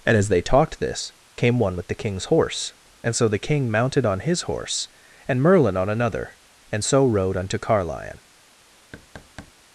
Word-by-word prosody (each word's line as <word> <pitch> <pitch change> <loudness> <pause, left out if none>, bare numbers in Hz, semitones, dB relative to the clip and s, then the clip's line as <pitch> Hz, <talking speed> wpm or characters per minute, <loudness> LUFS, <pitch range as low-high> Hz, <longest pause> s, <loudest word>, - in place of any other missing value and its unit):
And 115 - +5
as 100 0 +2
they 85 - +3
talked - - +2
this, - - -5 0.2
came 120 0 +3
one 95 -6 0
with 90 +1 -9
the - - -5
king's 95 -5 -6
horse, - - +1 0.3
and 115 -1 -1
so 115 0 +4
the 105 -2 -1
king 145 -2 -1
mounted 125 +5 +1
on 95 -3 0
his 170 +2 -1
horse, - - -4 0.4
and 130 -2 0
Merlin 165 - +5
on 95 +2 -1
another, 115 +2 -3 0.3
and 110 -1 -3
so 135 +4 +4
rode 95 -6 +1
unto 90 +1 -3
Carlion. - - -2
110 Hz, 170 wpm, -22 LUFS, 95-130 Hz, 0.4 s, And